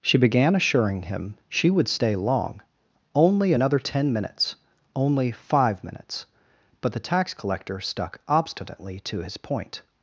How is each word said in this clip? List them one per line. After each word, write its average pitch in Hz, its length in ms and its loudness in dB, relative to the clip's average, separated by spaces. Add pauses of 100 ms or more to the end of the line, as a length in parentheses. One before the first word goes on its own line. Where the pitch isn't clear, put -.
She - 160 2
began 127 380 4
assuring 104 480 0
him 92 340 -8 (100)
she - 220 2
would 185 180 2
stay 110 280 0
long, 101 460 -2 (520)
only 190 400 4
another 135 260 2
ten 139 340 0
minutes, - 420 -4 (400)
only 135 360 2
five 120 520 2
minutes; - 440 -12 (540)
but 113 120 -2
the 110 80 -6
tax 180 340 -2
collector 98 460 -6
stuck - 480 -8
obstinately 95 720 -4
to 92 220 -6
his - 140 -10
point. - 460 -8 (200)